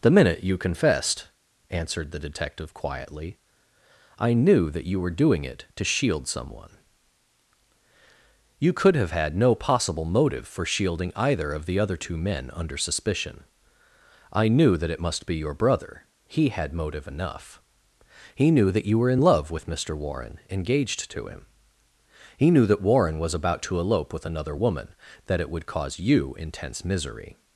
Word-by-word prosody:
"The - - +7
minute - - +6
you 95 0 0
confessed," 90 -2 +1 0.4
answered 85 -3 -5
the 90 - -8
detective 75 -2 -8
quietly, 75 +4 -9 0.8
"I 120 +1 +2
knew 120 - +5
that 85 - -7
you 95 +1 -1
were 90 -1 -3
doing 75 -3 +3
it 65 -2 -11
to - - -4
shield - - +1
someone. - - -8 1.8
You 175 +5 +3
could 195 -1 +6
have 100 - 0
had 75 +1 -2
no 120 +5 +5
possible 80 -6 0
motive 80 - +1
for - - -6
shielding 90 -2 -1
either 125 - 0
of 75 +1 -8
the 90 +1 -1
other 100 -3 0
two 85 0 -7
men 80 -8 -4
under 80 -4 -8
suspicion. - - -2 0.9
I 110 +2 +3
knew 130 - +6
that 85 0 -3
it 85 - -5
must 85 -1 -4
be 85 - -2
your 75 -1 -5
brother. - - 0 0.2
He 155 -3 +2
had 105 - -5
motive 75 -2 -6
enough - - -9 0.7
he 145 +4 +5
knew 105 -12 +5
that 110 +1 0
you 105 +2 +3
were 120 +2 +3
in 130 +1 +3
love 80 - +5
with 80 -1 -8
Mister 80 - -5
Warren 75 -5 -9
engaged 110 +7 -1
to - - -9
him. - - -16 0.9
He 155 +5 +6
knew 135 -8 +7
that 105 -1 +3
Warren 85 -5 +3
was 85 -1 -2
about - - -1
to 90 - -2
elope 85 - -1
with - - -8
another 80 -2 -6
woman, 75 - -2 0.3
that - - -1
it - - -5
would - - -7
cause - - -5
you 65 -1 +2
intense 80 +1 -10
misery. 90 -6 -5
90 Hz, 170 wpm, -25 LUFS, 80-110 Hz, 1.8 s, The